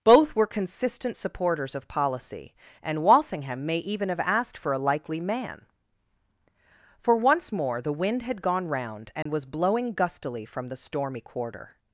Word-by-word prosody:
Both 290 Hz, +7 st, +9 dB
were 220 Hz, 0 st, +4 dB
consistent 230 Hz, +4 st, -1 dB
supporters 170 Hz, -8 st, -2 dB
of 135 Hz, -, -8 dB
policy, 140 Hz, -4 st, -3 dB, 0.3 s
and 155 Hz, 0 st, -3 dB
Walsingham 145 Hz, -, +5 dB
may 165 Hz, +1 st, 0 dB
even 200 Hz, +2 st, -3 dB
have 180 Hz, -1 st, -2 dB
asked 230 Hz, +3 st, +1 dB
for 145 Hz, -, -2 dB
a 135 Hz, -, 0 dB
likely 150 Hz, +3 st, -1 dB
man; 215 Hz, +8 st, -5 dB, 1.3 s
for 235 Hz, -1 st, +4 dB
once 280 Hz, +5 st, +4 dB
more 130 Hz, -, -2 dB
the 150 Hz, -, -2 dB
wind 200 Hz, +11 st, -1 dB
had 240 Hz, -5 st, -5 dB
gone 180 Hz, -2 st, 0 dB
round 110 Hz, -6 st, -5 dB
and 155 Hz, -1 st, -5 dB
was 155 Hz, -3 st, -2 dB
blowing 195 Hz, -, 0 dB
gustily 150 Hz, -, -2 dB
from 125 Hz, +2 st, -8 dB
the 130 Hz, 0 st, -8 dB
stormy 135 Hz, -4 st, -4 dB
quarter. 115 Hz, -2 st, -9 dB
165 Hz, 160 wpm, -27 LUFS, 135-215 Hz, 1.3 s, Both